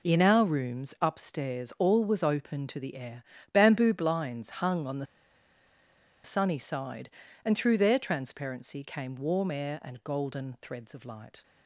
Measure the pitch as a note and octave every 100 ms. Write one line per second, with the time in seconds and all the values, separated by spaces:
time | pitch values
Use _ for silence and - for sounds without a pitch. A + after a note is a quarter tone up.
0 | F3 E3 F#3 A3+ G#3 D3 B2+ B2 C#3 -
1 | D#3+ - - - C3+ B2 B2 - F3+ A3
2 | G#3 G#3 D#3 D3 - C#3+ C#3 C#3+ C3+ C3
3 | B2 A#2 _ - - G3 G#3+ A3 A#3 G3+
4 | D#3+ E3 C#3 A#2+ A2 - F3+ F3 C3+ C#3
5 | - _ _ _ _ _ _ _ _ _
6 | _ _ - G3+ G3 D3 - C#3+ C3+ A#2+
7 | B2+ - - - - G#3+ A#3+ A3 G3+ B3+
8 | - D3+ C3 - C3+ B2+ - C#3+ C3+ -
9 | C3 C3 C#3+ F#3 F#3+ C#3+ C#3+ D3 - B2
10 | - C#3+ C#3 C#3 C3 B2 - B2 A2+ C3
11 | A#2+ A2 A2+ - _ _